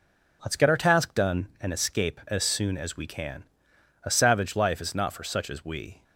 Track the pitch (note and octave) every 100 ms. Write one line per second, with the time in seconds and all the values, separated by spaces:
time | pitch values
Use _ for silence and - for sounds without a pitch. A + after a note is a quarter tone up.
0 | _ _ _ _ - - C#3+ D#3+ F3 E3+
1 | - - F#2+ F2+ F#2+ _ F#2+ E2+ - -
2 | F2 - - G2+ - - G2+ F#2 E2 -
3 | D#2 - D2+ C2+ - _ _ _ _ _
4 | G#2 - B2 A2 F#2 G#2 G2+ E2 E2 F#2+
5 | G2 - D#2+ G2 - C#2+ E2 D#2+ G#1 -
6 | _